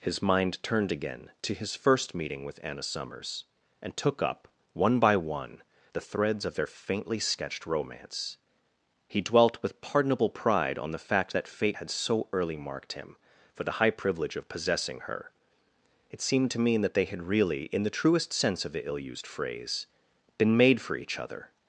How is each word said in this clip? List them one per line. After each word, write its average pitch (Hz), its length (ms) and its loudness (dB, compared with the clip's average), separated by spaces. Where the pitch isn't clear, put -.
His - 180 -4
mind 95 440 2
turned 107 280 0
again 71 380 -6
to 113 100 -4
his 101 220 -8
first - 400 2
meeting 71 280 -4
with 71 200 -10
Anna 71 180 -8
Summers 64 640 -8
and 104 120 -8
took - 280 0
up - 240 -4
one 110 260 4
by 107 160 8
one 76 460 -4
the 82 80 -4
threads 104 460 -2
of 82 100 -4
their 78 100 0
faintly 104 540 -4
sketched - 460 -6
romance. 69 720 -6
He - 120 0
dwelt 117 420 6
with - 200 -4
pardonable 135 480 2
pride 78 480 2
on 71 140 -6
the 78 140 -8
fact 98 280 0
that - 160 -2
fate - 300 -2
had - 160 -10
so - 420 -2
early 85 240 0
marked 69 380 -10
him - 200 -14
for - 100 -10
the - 160 -4
high 113 120 6
privilege 82 440 -2
of 71 140 -8
possessing 82 540 -2
her: - 280 -10
it - 100 -14
seemed 131 300 2
to 117 140 0
mean 117 160 4
that 98 140 0
they 95 100 4
had 87 180 -6
really, 87 440 2
in 104 180 0
the - 160 -2
truest 160 320 2
sense 101 320 0
of 73 80 -6
the 76 120 -4
ill 73 140 -4
used 64 300 -10
phrase, 60 580 -6
been 110 180 6
made 123 240 8
for - 160 -6
each - 240 -8
other. - 320 -12